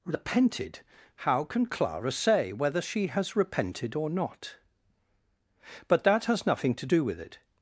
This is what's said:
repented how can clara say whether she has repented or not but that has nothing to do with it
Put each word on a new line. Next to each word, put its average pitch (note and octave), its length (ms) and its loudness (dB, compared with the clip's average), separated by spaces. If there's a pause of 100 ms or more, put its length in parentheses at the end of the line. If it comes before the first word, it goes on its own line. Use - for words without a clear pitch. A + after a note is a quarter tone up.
repented F3+ 720 0 (460)
how C#3 180 2
can A#3+ 220 0
clara A2 460 -2
say C3+ 420 2
whether C#3+ 260 0
she G3 280 -2
has F3+ 280 -4
repented A#2 580 -2
or D3+ 140 -2
not - 480 -6 (1300)
but E3+ 160 4
that G#3 200 4
has A3+ 220 0
nothing C3 300 2
to - 100 -10
do D#3+ 200 4
with F2 160 -2
it - 200 -14 (220)